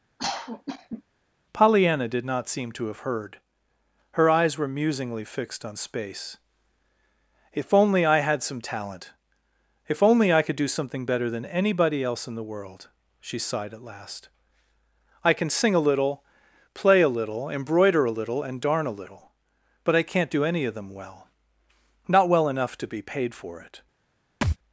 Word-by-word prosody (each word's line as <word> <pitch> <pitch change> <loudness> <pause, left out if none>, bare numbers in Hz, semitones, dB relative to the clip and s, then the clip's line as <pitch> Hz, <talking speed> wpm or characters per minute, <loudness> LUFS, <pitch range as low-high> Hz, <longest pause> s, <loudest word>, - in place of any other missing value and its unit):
Pollyanna 185 - +5
did 120 +1 -4
not 130 -2 -4
seem 125 -4 -5
to 115 0 -6
have 105 0 -10
heard. 115 -6 -7 0.7
Her 160 0 +4
eyes 160 -2 +3
were 150 -2 -2
musingly 135 -6 -4
fixed 120 0 -8
on 105 -2 -11
space. 100 -1 -7 1.2
"If - - -6
only 200 -3 +6
I 155 0 +5
had 150 -2 0
some 130 -4 -3
talent! 100 -4 -9 0.7
If 150 +3 -1
only 220 -2 +6
I 160 -1 +5
could 155 0 -4
do 145 0 -1
something 135 -3 -4
better 120 -2 -1
than 115 +1 -7
anybody 175 -6 0
else 120 -1 -4
in 120 - -9
the 115 - -8
world," 100 -3 -13 0.3
she - - -8
sighed 105 +1 -4
at 110 +2 -16
last. 100 -5 -14 0.9
"I 170 -1 +6
can 165 0 -4
sing 220 +7 +4
a 175 - +5
little, 140 -2 +1 0.5
play 195 -2 +6
a 160 - +5
little, 115 +2 -5
embroider 160 +4 +3
a 115 - 0
little, 115 +5 -4
and 130 -2 -9
darn 155 +2 0
a 130 - -3
little; 100 -2 -16 0.5
but 165 - +3
I 165 - +5
can't 175 0 -1
do 145 -2 +1
any 160 -2 -1
of 115 -3 -5
them 105 -3 -11
well 95 -1 -16 0.9
not 190 0 +6
well 165 -3 +4
enough 130 -3 -3
to - - -8
be 110 - -9
paid 120 -1 -5
for 85 0 -13
it. - - -20
135 Hz, 165 wpm, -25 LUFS, 115-160 Hz, 1.2 s, only